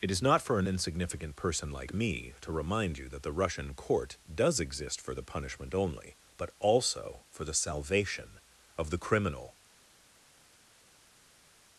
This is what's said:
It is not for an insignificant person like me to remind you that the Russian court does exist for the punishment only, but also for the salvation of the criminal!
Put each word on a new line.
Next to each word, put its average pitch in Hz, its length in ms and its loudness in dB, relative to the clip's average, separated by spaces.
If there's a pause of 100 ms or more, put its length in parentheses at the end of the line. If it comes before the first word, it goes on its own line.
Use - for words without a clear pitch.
It 98 80 0
is 95 100 2
not 139 220 6
for 120 160 2
an 92 80 4
insignificant 85 720 -2
person 82 340 -2
like 67 240 -8
me 80 400 -2 (100)
to - 100 -6
remind 82 460 0
you 67 100 -10
that 69 160 -12
the 76 80 -2
Russian 76 420 0
court 71 440 0 (140)
does 127 280 4
exist 69 400 -4
for - 120 -8
the 64 120 -8
punishment 69 500 -8
only, 95 400 0 (220)
but - 240 -6
also 87 720 2
for - 140 -8
the 73 80 -6
salvation 76 880 0 (380)
of 78 140 -2
the 87 80 0
criminal! 82 600 0 (2250)